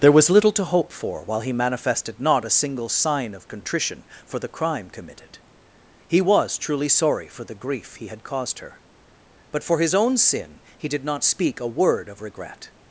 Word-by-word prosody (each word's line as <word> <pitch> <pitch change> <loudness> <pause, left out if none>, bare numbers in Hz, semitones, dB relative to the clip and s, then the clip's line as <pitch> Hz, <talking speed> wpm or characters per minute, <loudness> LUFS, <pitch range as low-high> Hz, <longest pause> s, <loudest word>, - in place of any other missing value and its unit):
There 145 0 +10
was 155 +2 +7
little 210 +2 +7
to 200 -1 +1
hope 175 -2 0
for - - -8
while 110 0 -4
he 130 +2 -4
manifested 125 0 -2
not - - +2
a - - -8
single 130 -5 +2
sign 130 -3 0
of 95 - -19
contrition - - -4 0.2
for - - -7
the - - -7
crime - - -5
committed. - - -18 0.7
He 175 +2 +3
was 200 +2 +2
truly 145 -1 -3
sorry 155 +1 +3
for 120 - -13
the 115 - -13
grief 130 +5 -8
he - - -12
had 110 0 -14
caused 130 -4 -5
her; - - -17 0.7
but 150 - -4
for 170 - +1
his 165 +1 +1
own 230 +6 +3
sin 230 - +3 0.2
he 150 - -7
did 145 -1 -5
not 150 -1 -4
speak 165 -8 +2
a 120 - -4
word 120 - 0
of 100 0 -16
regret. 105 -2 -13
145 Hz, 200 wpm, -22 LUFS, 120-165 Hz, 0.7 s, There